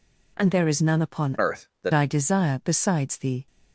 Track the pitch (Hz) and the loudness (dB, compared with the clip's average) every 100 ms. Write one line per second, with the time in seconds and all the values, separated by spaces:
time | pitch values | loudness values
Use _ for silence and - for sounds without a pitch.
0 | _ _ _ - 190 180 165 147 160 160 | _ _ _ 0 2 2 2 2 2 2
1 | 160 - 143 127 90 - - _ - 151 | 0 -2 -4 0 -2 -2 -16 _ 0 0
2 | 143 151 139 196 165 131 - 160 214 170 | 2 0 0 0 0 -2 -2 -2 0 -2
3 | 135 - 135 127 - _ _ | -2 -4 -6 -6 -8 _ _